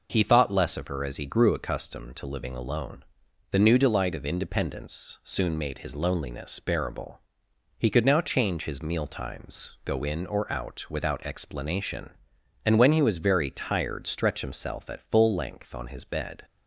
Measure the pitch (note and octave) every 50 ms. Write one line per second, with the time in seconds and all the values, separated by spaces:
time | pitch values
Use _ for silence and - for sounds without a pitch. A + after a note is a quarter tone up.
0 | _ _ - A2+ G#2 - B2 B2 A#2+ - G2+ G2 F2+ D#2+ - - - - C#2 C2+
1 | C#2 C#2 C#2 - D2 C#2 - A2+ A#2+ G#2+ D#2+ - - - D#2 C#2 - - - A1
2 | A#1 A#1+ C2 - - C#2 C#2+ C2+ B1 B1 B1+ B1 B1 C2 D2+ D#2 C#2 A1+ - -
3 | - _ _ _ _ _ _ _ _ _ - G2 G#2 A2 A#2+ B2+ C3+ B2+ G#2+ G2+
4 | F#2+ F#2 E2 D2 C2+ C#2 E2 F2+ F2+ - - G#2+ F2+ D#2 - - - - - -
5 | - - - _ _ - - - F#2 E2+ D#2+ D#2 D2+ C#2+ - - - - D2 D2
6 | E2 F2+ F#2 E2+ C#2+ B1 A#1 A1 - - - - _ - E2+ D#2 C2+ A#1+ A#1 A#1
7 | - G1+ - _ _ _ _ _ _ _ _ _ _ _ _ _ - G#2+ - B2
8 | A2+ C3 C#3+ D#3+ F3 - - C3+ A#2 G2 F2+ D#2 - D#2+ C#2+ C#2 D#2+ D#2 E2+ E2
9 | D2+ - - - B1 A1+ G1+ - - - - - - - - _ _ - C#2+ C2
10 | C2+ D2 D2+ D#2+ F#2 - G2+ G#2 G#2 - - C2 A#1 G#1+ - - - - E2 D2+
11 | - D#2 D2 - - D2 C#2+ - - - - C#2+ C2+ D2+ E2+ G2 - - - A1+
12 | G1+ - - _ _ _ _ _ _ _ _ _ _ A2 A2 A2 A#2+ C#3 D#3 D#3+
13 | D3 A#2 F#2+ E2 E2 G2 F#2 F2 D2 C2+ - - - - G#2+ F#2 D2+ A1+ G#1+ G#1
14 | A1 - - - - G#2+ - - - C#2 B1+ - - - - - - - - -
15 | - _ - A2 A2+ A2+ G#2 F2 C2+ A1 G1+ - - - - B1 B1 B1 C2 C2
16 | - _ - D#2 A#1+ - - - - _ _ _ _